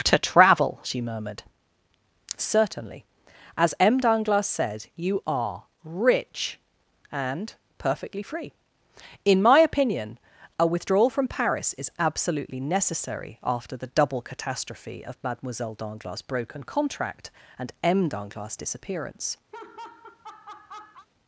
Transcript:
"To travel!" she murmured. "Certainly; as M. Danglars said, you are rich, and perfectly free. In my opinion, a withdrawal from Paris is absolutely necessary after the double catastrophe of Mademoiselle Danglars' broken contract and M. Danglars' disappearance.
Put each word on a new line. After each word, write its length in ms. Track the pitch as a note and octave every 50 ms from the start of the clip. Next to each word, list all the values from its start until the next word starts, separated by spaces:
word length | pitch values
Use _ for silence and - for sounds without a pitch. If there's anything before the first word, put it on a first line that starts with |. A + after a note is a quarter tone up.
| -
"To 120 | - -
travel!" 600 | D3+ - - - E3+ F#3 F#3+ F3+ - D3 - - - -
she 180 | - - B2+
murmured. 420 | A#2+ A#2 A2+ A2 G#2+ G#2+ G#2 - - - _ _ _ _ _ _ _ _ _ _ _ _ _ _ _ - -
"Certainly; 680 | - - - - G#3+ A3 - - - A#2+ A#2 - D3 - _ _ _ _ - - - - - -
as 200 | - E3+ E3 - _
M. 200 | F#3 G#3 B3 C4
Danglars 480 | B3 A#3 A3+ A3 G#3+ G#3+ G#3 G3+ G3+
said, 400 | - - - C#3+ A2 G#2+ A2 - _ _
you 260 | - E3+ F#3 G3+ F#3+ _
are 380 | - D3 B2+ A#2 G#2 F2+ - - _ _ _ -
rich, 760 | D#3 E3 F3+ A3+ B3+ A3 C#3+ - _ - - - - - _ _ _ _ _ _ _ _ _ _ _
and 420 | - C#3+ C3+ B2+ C3+ D#3+ G#3+ A3 - _ _ _ _
perfectly 460 | _ - C3+ C#3+ - - - - G3 G3+
free. 280 | - D4 F4 D4 - _ _ _ _ _ _ _ _ _ - - - - - _
In 160 | G3+ F#3+ F#3+
my 180 | G3 A3+ C4 D#4
opinion, 580 | D#4+ D#4 - C#4+ C#4 B3 F#3 B2 G#2+ A2 A#2 - _ _ _ _ - - _ -
a 60 | E3+
withdrawal 440 | E3 E3+ F3 - - F#3+ G3 A3+ B3+
from 180 | - C#4+ C4+
Paris 460 | B3 - - A#3+ G3+ C#3 G2+ - - -
is 140 | - C#3+ - _
absolutely 600 | - E3+ D#3+ - - - - D#3+ D3 - - C3+ C3
necessary 760 | C3 C#3+ F3 G3+ F#3+ - - - - - A2 G2 F#2+ G2+ A2 _ -
after 320 | - B2 A#2+ - - C3+
the 120 | B2 -
double 340 | C#3 _ - D3 C3+ C#3 B2
catastrophe 800 | - - B2 - - C#3+ B2+ - - - A2+ - - A2+ G#2+ G2+ -
of 120 | - B2 _ -
Mademoiselle 500 | C3 A#2+ _ - B2+ A#2 - B2 A2+ A2
Danglars' 460 | - A2 G#2+ A2 A2 - F#2 F2+ -
broken 420 | - - C3 B2+ A#2 - - C#3+ C#3
contract 680 | - - D4 D4+ C#4+ - - C3 G2+ - - - - _ - - - -
and 160 | - B2+ B2 _ _ -
M. 240 | E3+ F#3 G3 F#3
Danglars' 480 | D3+ A#2 G#2 G#2 G#2 - A2+ G#2 A2 -
disappearance. 840 | - - - - B2+ - - F#3+ E3 C3+ - - - - - - _ _ _ - A4+ A4 - - A#4 A#4 G#4+ - - A#4 A4+ - _ _ A4 G4 - _ G#4 G4 - - _ G4 G#4 G#4 - _ F#4+ G4 _ _ _ _